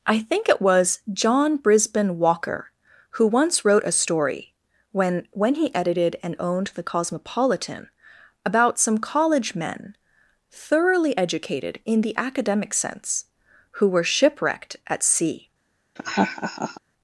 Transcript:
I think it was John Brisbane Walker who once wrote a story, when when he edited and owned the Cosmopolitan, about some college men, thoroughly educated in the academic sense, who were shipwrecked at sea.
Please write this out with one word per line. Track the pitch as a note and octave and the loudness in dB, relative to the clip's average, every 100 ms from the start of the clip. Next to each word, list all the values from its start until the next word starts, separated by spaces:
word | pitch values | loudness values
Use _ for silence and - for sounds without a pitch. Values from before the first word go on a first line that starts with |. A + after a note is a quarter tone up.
I | - A3 | 0 -2
think | A3 F4+ A4+ | 0 0 2
it | - | 2
was | F#3+ F#3 F#3 - - | 4 4 2 -2 -8
John | F#3+ A3+ C4 D4 | -2 2 2 2
Brisbane | D4 G#3+ G#3+ G#3+ G#3+ G3+ E3+ | 2 4 4 2 0 -2 2
Walker | E3 E3+ - - - _ _ - _ | 2 2 -4 -8 -10 _ _ -20 _
who | - A3 | 2 2
once | A#3+ D#4+ - | 4 2 2
wrote | G#3 G#3 | 4 2
a | - | 2
story, | - - E3 C#3 - - _ _ _ _ | -2 0 0 -2 -4 -12 _ _ _ _
when | G3 F#3 F3 - | -2 0 -2 -4
when | G3 G#3+ | -2 0
he | D4 D#4 | 2 0
edited | F3+ F3 F3 E3+ - | 0 0 0 0 -2
and | F3 - | -10 -6
owned | F3+ F3+ G3 | -4 -2 -4
the | - | -8
Cosmopolitan, | F3 F3 E3+ E3 - - B3 F#3+ - - - _ - - - _ | -6 -4 -4 -8 -8 -2 0 0 -6 -12 -16 _ -20 -20 -20 _
about | G3 A3 A#3+ - | 0 2 2 2
some | - A3 | 0 0
college | A3 D4 D#4+ D4+ G#3+ | 0 0 2 2 0
men, | E3+ D#3+ - - - _ _ _ _ _ | -6 -6 -8 -14 -20 _ _ _ _ _
thoroughly | - - D4+ F4+ F#4 D#4 G#3+ | -20 0 2 4 2 0 0
educated | F3 D#3+ - C3+ E2+ - | 0 -2 -6 -6 -6 -8
in | - A3 | 0 0
the | G#3+ | 0
academic | G#3+ C4 C4 A3 G3+ - | -2 -4 -4 -2 -2 -2
sense, | - - - - - - _ _ _ _ - | -4 -4 -8 -8 -8 -8 _ _ _ _ 0
who | G3+ | 2
were | F3+ | 2
shipwrecked | E3+ - C#4+ D4 D#3 - - - - | 0 2 2 2 -4 -4 -12 -20 -8
at | - | -2
sea. | - - D#3+ - _ _ _ _ _ - - - G3 - - - - - _ _ | 0 0 -2 -4 _ _ _ _ _ -14 -4 0 0 -2 -10 -8 -10 -10 _ _